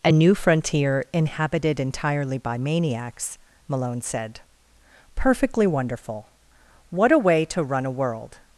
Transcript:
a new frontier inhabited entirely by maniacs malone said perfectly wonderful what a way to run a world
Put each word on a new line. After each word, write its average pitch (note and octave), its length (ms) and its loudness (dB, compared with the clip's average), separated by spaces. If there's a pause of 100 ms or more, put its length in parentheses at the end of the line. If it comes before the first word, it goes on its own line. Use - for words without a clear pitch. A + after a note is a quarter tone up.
a E3 80 4
new D#3+ 280 6
frontier D3 760 0
inhabited D#3 680 0
entirely C3+ 580 -2
by A#2+ 180 -6
maniacs C3 800 -4 (300)
malone B2 340 -4
said A2+ 380 -8 (760)
perfectly B3 500 2
wonderful B2 640 -4 (640)
what G3+ 200 2
a D#4+ 80 6
way E3+ 280 4
to E3 180 -4
run C3 200 -2
a C3+ 60 -4
world A#2+ 480 -6 (180)